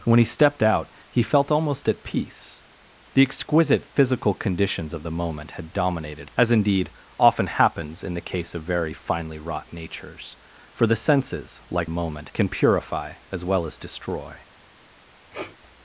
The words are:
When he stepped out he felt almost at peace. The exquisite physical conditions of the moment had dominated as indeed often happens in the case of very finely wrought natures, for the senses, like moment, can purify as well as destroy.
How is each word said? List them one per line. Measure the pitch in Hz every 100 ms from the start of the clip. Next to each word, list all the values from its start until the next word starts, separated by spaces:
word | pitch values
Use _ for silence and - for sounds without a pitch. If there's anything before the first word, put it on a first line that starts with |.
When | - 117
he |
stepped | 117 - 147 -
out | 110 95 - - -
he | 127
felt | 113 139 143
almost | 151 160 131 -
at | 104
peace. | - - - - - - - - - - -
The | 131
exquisite | 135 - - 151 147 113
physical | - - 131 127 107
conditions | 95 98 90 98 - 78
of | 80
the | 80
moment | 82 85 78 80
had | - 82
dominated | 98 92 85 76 76 73 -
as | 117
indeed | 117 101 95 90 - - -
often | 135 - 92
happens | - 117 - 76 80
in | 95
the | 87
case | - 92 82
of | 82
very | 80 87 80
finely | 76 - 85 80 78
wrought | 80 76 -
natures, | 87 82 - 78 82 - - - - -
for | - 110
the | 110
senses, | - 143 - 80 65 - -
like | 85 82
moment, | 85 82 76 -
can | - 95
purify | - 127 92 - 80 76 78 -
as | 90
well | 90 95 80
as | -
destroy. | - - - 85 71 71 - - - - - - - - - - - - - -